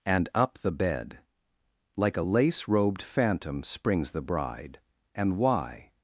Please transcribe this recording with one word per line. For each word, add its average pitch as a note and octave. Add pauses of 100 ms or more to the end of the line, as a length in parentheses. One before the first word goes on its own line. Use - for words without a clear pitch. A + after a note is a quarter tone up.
And F#2
up -
the G2
bed D2+ (760)
Like G2+
a F2
lace A#2
robed G2+
phantom D#2+
springs F2
the D#2+
bride; C2+ (340)
"And G2
why?" F#2 (120)